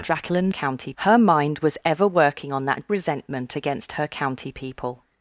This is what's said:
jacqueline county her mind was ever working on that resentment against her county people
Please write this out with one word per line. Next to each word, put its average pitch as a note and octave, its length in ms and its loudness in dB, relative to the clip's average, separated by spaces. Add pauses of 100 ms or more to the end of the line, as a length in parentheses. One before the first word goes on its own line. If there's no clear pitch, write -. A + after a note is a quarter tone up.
jacqueline F3+ 500 -2
county C#3 480 -4
her A3 200 4
mind D3+ 420 4
was D3+ 240 0
ever E3 240 2
working D#3 460 2
on C3+ 120 -4
that C3+ 240 -2
resentment C#3+ 680 -4
against C#3 380 -4
her D3+ 140 -2
county C3+ 440 -4
people B2+ 540 -10 (160)